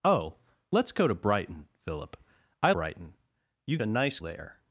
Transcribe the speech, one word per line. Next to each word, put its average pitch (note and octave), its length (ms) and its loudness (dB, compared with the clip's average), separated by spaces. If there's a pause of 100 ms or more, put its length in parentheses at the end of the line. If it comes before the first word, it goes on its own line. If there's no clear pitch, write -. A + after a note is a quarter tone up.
"Oh, G#2+ 340 2 (340)
let's A#3+ 200 2
go F#3 160 4
to G#2+ 60 2
Brighton, F2 540 0 (140)
Philip, D2+ 340 -8 (460)
I F3 100 4
Brighton, F2 420 -4 (500)
you D3+ 140 -2
a A2 80 0
nice B2+ 320 0
there." E2 400 -12 (100)